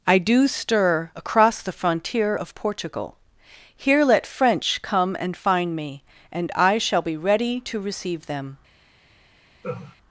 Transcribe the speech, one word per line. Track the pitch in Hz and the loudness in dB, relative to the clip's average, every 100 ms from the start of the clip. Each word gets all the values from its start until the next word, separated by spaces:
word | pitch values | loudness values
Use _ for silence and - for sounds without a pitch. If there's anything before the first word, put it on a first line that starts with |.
| - | 4
I | 190 | 2
do | 180 247 269 | 4 4 2
stir | - - 220 185 160 165 | -2 -2 2 2 0 -4
across | - - 233 220 - | -12 0 4 4 4
the | - | -8
frontier | - 180 165 - 240 208 | -2 -2 -2 -2 -2 0
of | 208 170 | -2 -6
Portugal. | - 214 208 - - 101 _ _ _ _ - - _ | -6 -6 -6 -8 -8 -8 _ _ _ _ -20 -20 _
Here | 269 285 | 2 4
let | 285 220 - | 6 4 2
French | - 254 180 - - | 0 2 2 -2 -6
come | - 196 185 190 | -2 0 0 -2
and | 180 175 | -6 -4
find | 202 180 175 160 | 0 0 0 -4
me, | 151 139 _ _ _ | -8 -12 _ _ _
and | 175 170 - | -6 -4 2
I | 185 220 | 2 2
shall | - 175 | 0 0
be | 165 156 | 0 -4
ready | 180 208 240 247 | 0 2 0 -4
to | 247 220 | -6 -6
receive | 196 196 185 165 - | -6 -6 -6 -6 -6
them. | 143 135 135 _ _ _ _ _ _ _ _ _ _ - 494 - _ _ | -8 -8 -14 _ _ _ _ _ _ _ _ _ _ -12 -10 -14 _ _